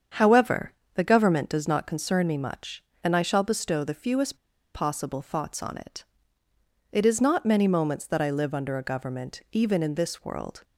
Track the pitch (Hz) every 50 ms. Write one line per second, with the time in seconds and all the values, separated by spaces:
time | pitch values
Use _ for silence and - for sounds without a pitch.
0 | _ _ - - 220 208 233 247 233 - - - - - _ _ _ _ _ -
1 | 175 - 226 226 214 185 165 147 - - - 156 151 - 151 147 - - 165 151
2 | - - 190 180 175 165 151 143 135 120 - _ - - - - _ _ _ _
3 | - 175 170 175 165 - - 196 196 208 220 - - - 170 151 147 147 151 -
4 | - 240 247 262 277 269 - _ _ _ _ _ _ _ _ - 160 147 151 -
5 | - 139 - 135 143 _ - 160 147 - - - - - - - - - _ -
6 | - _ _ _ _ _ _ _ _ _ _ _ _ _ _ _ _ _ - 208
7 | 202 226 226 226 247 277 330 - - 220 214 202 202 190 180 170 156 151 143 -
8 | - - 180 156 151 147 143 143 147 139 147 139 139 135 135 135 131 - 131 127
9 | - 131 127 127 127 131 - - _ _ - 220 233 214 208 170 160 151 147 160
10 | 170 - - - _ - - - - - - - _ _ _